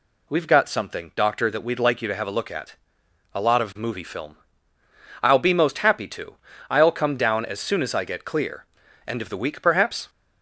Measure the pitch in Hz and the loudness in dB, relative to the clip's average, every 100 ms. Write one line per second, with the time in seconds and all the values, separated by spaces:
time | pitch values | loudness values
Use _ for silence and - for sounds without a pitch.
0 | _ _ _ 156 165 147 - 123 98 92 | _ _ _ -4 6 4 6 -6 -4 -8
1 | 82 - 107 - 113 104 110 123 120 120 | -8 -2 -2 0 -4 -2 -6 0 0 0
2 | 110 95 101 104 - 78 - - _ _ | -4 -4 -2 -4 -4 -12 -12 -20 _ _
3 | _ _ _ 101 107 120 107 101 113 92 | _ _ _ -2 2 2 0 -6 -6 -6
4 | 82 90 76 76 _ _ _ _ _ _ | -10 -12 -12 -18 _ _ _ _ _ _
5 | - - - 135 185 175 151 - 220 214 | -20 0 4 4 4 4 2 4 2 2
6 | 95 - - - _ - - 131 160 160 | -4 -10 -12 -16 _ -20 -2 6 6 4
7 | 147 131 117 110 113 101 - 196 131 107 | -2 2 2 2 -2 -8 -2 -2 0 -2
8 | 92 90 - 156 104 - _ _ _ _ | -4 -8 -4 -4 -4 -8 _ _ _ _
9 | - 123 107 95 127 - 170 165 226 - | -10 -8 -6 -4 -6 0 0 2 0 -2
10 | - _ _ _ | -12 _ _ _